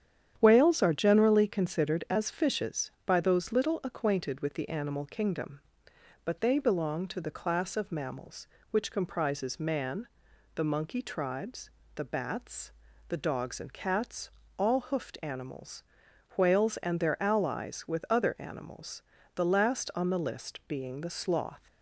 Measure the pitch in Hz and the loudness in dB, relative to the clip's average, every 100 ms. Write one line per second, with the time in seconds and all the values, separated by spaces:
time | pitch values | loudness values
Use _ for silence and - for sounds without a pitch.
0 | _ _ _ _ 214 226 320 320 175 151 | _ _ _ _ 8 10 8 6 2 4
1 | 208 214 220 214 208 202 185 - 151 165 | 6 6 8 6 4 0 -2 0 0 0
2 | - 190 214 - 294 - 113 - - _ | 0 -2 -2 0 0 0 -4 -6 -8 _
3 | - 180 180 180 - 240 302 320 254 - | 2 2 4 2 2 0 0 -2 -6 -2
4 | 214 190 - 135 143 - - 156 147 143 | 0 0 -2 -4 -4 -4 -6 -4 -4 -4
5 | 143 - 214 175 - 139 _ _ - _ | -6 -4 -2 -2 -8 -12 _ _ -20 _
6 | - - - 165 233 285 262 185 156 156 | -20 -10 -6 -2 0 2 2 2 0 -2
7 | 185 - 160 - 180 170 - 214 208 156 | -4 -6 -8 -6 -2 -2 -2 -6 -4 -6
8 | 135 135 - - - _ _ 214 208 - | -6 -8 -14 -18 -20 _ _ -2 -2 -4
9 | 180 - 147 147 131 - 156 156 131 156 | -4 0 0 -2 -6 -4 -2 -2 -2 -6
10 | 240 _ _ - _ - 156 151 160 247 | -10 _ _ -20 _ -4 0 0 -2 -6
11 | - - 135 131 208 - - _ _ - | -6 -6 -4 -6 -8 -12 -18 _ _ -10
12 | 139 139 123 208 - - - - - - | -4 -4 -4 -6 -8 -16 -16 -20 -20 -20
13 | - 165 165 131 123 - - - 196 190 | -6 -4 0 -2 -2 -6 -12 -6 -2 -2
14 | 247 - - - - - 208 254 - 262 | -2 -10 -14 -18 -20 -2 2 2 0 -4
15 | - - 156 131 127 - - - _ _ | -4 -10 -6 -6 -8 -12 -14 -18 _ _
16 | _ _ _ - 180 190 220 - 170 170 | _ _ _ 2 4 6 4 0 -4 0
17 | 165 - 202 214 160 117 104 - - 165 | 0 0 0 2 0 -2 -6 -10 -4 -6
18 | - 233 214 - 143 - - - 165 - | 2 2 2 -2 -10 -12 -14 -14 -14 -16
19 | _ _ _ - 175 196 220 254 - - | _ _ _ -2 2 4 2 0 -6 -2
20 | 180 180 147 123 - - _ 143 131 131 | -2 0 -2 -6 -12 -16 _ -6 -6 -8
21 | 170 - - 165 - - _ _ | -8 -6 -2 -2 -2 -10 _ _